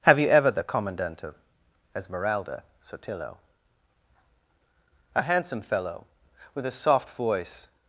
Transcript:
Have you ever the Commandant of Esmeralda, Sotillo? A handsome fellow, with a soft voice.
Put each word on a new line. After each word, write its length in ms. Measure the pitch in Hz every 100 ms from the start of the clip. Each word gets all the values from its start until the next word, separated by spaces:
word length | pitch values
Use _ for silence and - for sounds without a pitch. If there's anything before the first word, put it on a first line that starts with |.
Have 120 | - 147
you 120 | 147
ever 200 | 151 139
the 140 | 95
Commandant 640 | - 123 101 90 87 80
of 120 | 78 - _ _ _ _ _
Esmeralda, 680 | 101 90 92 101 104 87 65 - _
Sotillo? 560 | - - - 95 67 - _ _ _ _ _ _ _ _ _ _ _ _ _ _ _ _ _
A 100 | 120
handsome 360 | 135 180 175 117
fellow, 460 | - 101 90 - - _ _ _ -
with 120 | 143 127
a 60 |
soft 380 | - 156 135 - -
voice. 500 | 117 98 87 - - _